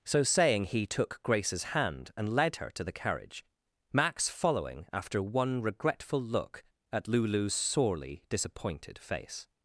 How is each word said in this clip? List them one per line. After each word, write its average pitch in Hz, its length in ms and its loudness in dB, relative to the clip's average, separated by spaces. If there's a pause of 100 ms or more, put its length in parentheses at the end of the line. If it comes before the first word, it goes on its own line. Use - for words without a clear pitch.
So 147 200 4
saying 127 420 6
he 104 220 0
took - 360 -2
Grace's 104 540 0
hand 82 400 -2
and 107 180 -2
led 156 220 2
her - 180 -8
to - 120 -8
the 87 80 -4
carriage, 67 520 -6 (480)
Max 151 380 0
following 78 640 0
after 98 300 -2
one 127 380 0
regretful 131 600 -2
look 113 420 -4 (280)
at 107 160 -2
Lulu's 104 480 2
sorely 82 720 0
disappointed - 680 -4
face. - 500 -8 (160)